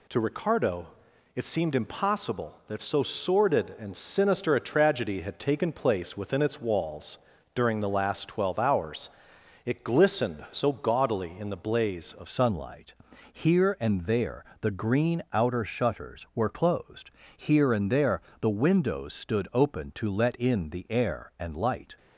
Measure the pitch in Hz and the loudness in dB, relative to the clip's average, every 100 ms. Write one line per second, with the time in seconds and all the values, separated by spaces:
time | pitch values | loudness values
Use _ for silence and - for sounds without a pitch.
0 | _ 123 110 - 208 226 117 87 85 - | _ -2 0 -2 0 2 2 -2 -10 -20
1 | _ _ _ - - 160 165 135 - - | _ _ _ -8 -4 0 0 0 -2 -2
2 | 196 202 - 95 78 - - 107 - 151 | 0 0 -4 -6 -8 -14 -12 -10 -2 0
3 | 135 - - 190 208 139 98 - 107 101 | 0 -4 0 4 4 2 0 -8 -10 -6
4 | - - 196 185 - 131 - 151 151 123 | -2 2 2 2 2 0 2 4 4 2
5 | 107 95 90 - - 147 175 - 135 98 | -2 -2 -6 -6 -2 0 -2 0 2 2
6 | 87 - 95 135 147 - 117 104 80 76 | -2 -8 -4 0 0 0 0 0 0 -8
7 | - - _ _ _ - 120 107 101 98 | -14 -16 _ _ _ 0 2 2 0 0
8 | 98 101 - - 98 90 127 127 80 76 | 0 -2 -6 -2 -2 0 2 2 -2 -12
9 | - - - - - - - 120 - 127 | -14 -18 -20 -20 -20 -10 -6 -6 0 4
10 | 190 - 107 76 - - 143 127 110 120 | 4 4 -4 -4 -12 -2 -2 0 0 2
11 | 131 101 85 92 104 95 107 117 107 90 | 2 0 -4 -8 -8 -6 -2 0 0 -2
12 | - - 92 - 123 85 65 76 - _ | -10 -14 -10 0 0 0 -8 -14 -20 _
13 | - - - - 160 175 190 196 117 95 | -20 -20 -20 -2 2 4 4 0 0 0
14 | 85 117 92 60 - - 110 95 107 135 | 0 0 0 -6 -18 -4 -4 -2 0 2
15 | 165 170 - 104 123 123 104 - 120 107 | 2 -2 -2 0 2 0 -4 0 -2 -2
16 | 64 - - - 107 - 170 156 - - | -14 -16 -10 -2 -2 2 0 0 -6 -18
17 | - _ - - - 151 139 107 98 131 | -20 _ -20 -12 2 4 4 2 2 2
18 | 139 92 - - 113 101 147 196 123 71 | 2 0 -6 -2 0 2 4 4 2 -4
19 | 71 - - 107 92 123 143 - 71 - | -8 -12 -4 -2 0 0 0 0 -10 -6
20 | 107 98 120 - 123 113 78 90 - 113 | -4 2 0 2 0 0 -2 -8 -4 -2
21 | 107 65 - - 87 76 117 98 - - | -2 -4 -10 -10 -8 -2 -2 -4 -10 -20
22 | _ | _